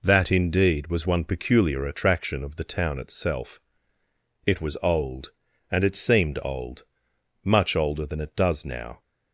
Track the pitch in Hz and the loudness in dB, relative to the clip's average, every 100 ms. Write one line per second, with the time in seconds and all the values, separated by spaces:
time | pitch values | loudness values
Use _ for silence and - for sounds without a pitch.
0 | - 98 90 92 90 87 95 76 76 85 | 4 4 4 2 2 4 4 2 -2 -2
1 | 92 87 78 90 - 120 87 67 69 - | 0 0 0 -6 2 4 4 0 -6 0
2 | 98 87 - 67 69 76 - - 85 67 | 0 0 -2 -8 -8 -8 -6 -2 -2 -2
3 | - - 90 67 60 - _ _ _ _ | -8 -6 -4 -4 -8 -16 _ _ _ _
4 | _ _ _ _ - 95 78 - 90 82 | _ _ _ _ -2 0 -2 -2 0 0
5 | 67 65 - _ _ _ _ 92 95 - | -2 -8 -14 _ _ _ _ 2 2 2
6 | - 113 80 69 67 67 62 65 _ _ | 4 4 2 -2 -6 -6 -8 -12 _ _
7 | _ _ _ _ 95 107 90 82 76 76 | _ _ _ _ 2 2 4 0 0 -2
8 | 73 78 76 - 92 78 69 62 58 57 | -4 -6 -6 0 0 0 -6 -8 -10 -16
9 | _ _ _ | _ _ _